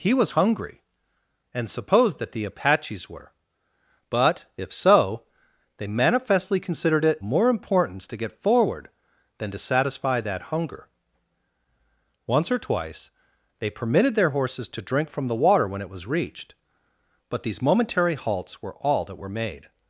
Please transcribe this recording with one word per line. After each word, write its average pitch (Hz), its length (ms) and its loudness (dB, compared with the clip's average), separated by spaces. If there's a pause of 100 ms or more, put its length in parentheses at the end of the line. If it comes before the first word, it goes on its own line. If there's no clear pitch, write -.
He 226 140 2
was 240 160 2
hungry 160 500 0 (720)
and 120 160 -4
supposed 208 480 2
that - 140 -8
the 110 120 -4
Apaches 110 640 -2
were; - 260 -16 (760)
but, 127 360 2 (120)
if 95 160 -6
so, 120 520 4 (520)
they 104 80 -8
manifestly 175 760 2
considered 160 460 0
it 156 160 2
more 156 280 2
importance 180 580 0
to 113 100 -10
get 110 240 -8
forward 180 480 2 (480)
than 104 140 -6
to 98 80 -6
satisfy 131 600 0
that 98 280 -6
hunger. 160 380 -4 (1400)
Once 139 240 2
or 247 80 2
twice 80 540 -4 (480)
they 107 100 -4
permitted 185 460 0
their 175 160 2
horses 131 380 -4
to - 120 -10
drink 147 260 -2
from 135 200 -6
the 117 100 -2
water 151 300 4
when 98 140 -6
it 90 80 -10
was 92 180 -12
reached, 135 480 -6 (720)
but 120 140 -4
these 107 180 -4
momentary 175 540 2
halts 98 480 -6
were 101 140 -10
all 127 280 0
that 95 140 -14
were 98 100 -10
made. 101 400 -6 (200)